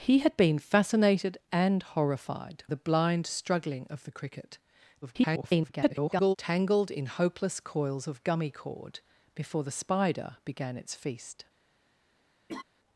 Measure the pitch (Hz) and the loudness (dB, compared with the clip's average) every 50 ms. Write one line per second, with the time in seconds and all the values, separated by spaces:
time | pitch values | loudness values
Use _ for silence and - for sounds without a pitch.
0 | - - 262 269 277 311 - - 196 160 151 143 - - - 202 196 - - 220 | 4 6 4 6 6 4 4 6 6 6 6 2 0 4 4 4 4 4 4 4
1 | 214 202 196 180 - 190 180 - _ _ - 170 185 190 196 185 - - - 165 | 6 6 4 4 0 -4 -6 -6 _ _ 0 2 4 4 2 0 -2 -2 0 0
2 | 151 143 139 127 - - - - - - - - - - 156 135 _ 165 160 160 | 2 2 0 -2 -4 -6 -6 -6 -8 -12 -14 -18 -8 -8 -8 -6 _ 2 2 4
3 | 165 170 170 170 160 - - - - - 180 170 - 160 139 127 127 - 151 139 | 4 2 0 0 -2 -4 -8 -8 -2 -2 -2 -2 0 -4 -8 -8 -8 -10 -12 -12
4 | - - - - - 135 - - - _ - - _ _ _ _ - - _ _ | -12 -14 -12 -10 -12 -12 -12 -14 -16 _ -20 -20 _ _ _ _ -20 -20 _ _
5 | 147 127 _ - 247 160 160 - - - 180 165 156 - - 151 277 285 - - | -16 -14 _ 0 2 2 2 -2 0 0 2 2 2 0 -2 0 0 0 2 0
6 | 147 156 - 180 196 196 190 - - - 170 180 190 185 208 208 202 180 - 147 | -2 0 2 2 2 2 2 0 -2 -2 0 0 2 2 2 2 2 0 -4 -6
7 | 135 123 - - 175 175 - - 196 180 - - _ - - 156 147 139 135 135 | -6 -6 -2 0 0 0 0 -2 -4 -4 -4 -6 _ -6 -4 -2 -2 -2 -4 -4
8 | - 165 143 - _ 180 165 165 160 147 - - - - - - - - - - | -6 -8 -10 -6 _ -2 0 0 -2 -4 -6 -10 -12 -10 -10 -10 -14 -16 -18 -20
9 | _ _ _ _ _ _ _ - 147 - - 160 143 139 - - - - 185 190 | _ _ _ _ _ _ _ -10 -10 -4 -4 -4 -4 -4 -6 -8 -4 -2 0 2
10 | 196 180 151 - - - - _ _ - 135 - 139 127 123 123 - - - - | 2 0 0 -2 -6 -12 -14 _ _ -12 -8 -6 -6 -6 -6 -10 -10 -12 -16 -8
11 | - 151 120 117 - - - - - _ _ _ _ _ _ _ _ _ _ _ | -6 -8 -8 -8 -12 -18 -18 -20 -20 _ _ _ _ _ _ _ _ _ _ _
12 | _ _ _ _ _ _ _ _ _ _ - - - _ _ _ _ _ _ | _ _ _ _ _ _ _ _ _ _ -14 -14 -14 _ _ _ _ _ _